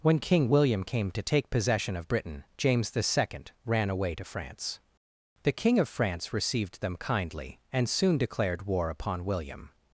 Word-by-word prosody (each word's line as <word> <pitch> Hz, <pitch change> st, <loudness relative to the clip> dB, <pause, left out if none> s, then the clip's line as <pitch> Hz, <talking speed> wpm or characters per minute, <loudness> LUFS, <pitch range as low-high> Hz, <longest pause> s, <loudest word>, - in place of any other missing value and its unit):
When 160 Hz, 0 st, +6 dB
King 155 Hz, -5 st, +3 dB
William 135 Hz, -9 st, +5 dB
came 95 Hz, +1 st, -2 dB
to 105 Hz, -, -4 dB
take 140 Hz, +8 st, +1 dB
possession 110 Hz, -5 st, +1 dB
of 85 Hz, -1 st, -8 dB
Britain, 75 Hz, -5 st, -3 dB
James 120 Hz, -6 st, +3 dB
the -, -, -1 dB
Second -, -, 0 dB
ran 110 Hz, -3 st, +1 dB
away 95 Hz, -3 st, -2 dB
to -, -, -10 dB
France. -, -, -7 dB, 0.6 s
The 145 Hz, -, +3 dB
King 230 Hz, -, +3 dB
of 180 Hz, -, +3 dB
France 95 Hz, -8 st, -2 dB
received 105 Hz, -7 st, -1 dB
them 90 Hz, -, -3 dB
kindly, 85 Hz, -, -4 dB
and 125 Hz, -2 st, +1 dB
soon 180 Hz, -, +3 dB
declared 100 Hz, -7 st, -1 dB
war 90 Hz, -4 st, 0 dB
upon 90 Hz, +3 st, -5 dB
William. 90 Hz, -8 st, -5 dB
105 Hz, 175 wpm, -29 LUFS, 90-130 Hz, 0.6 s, When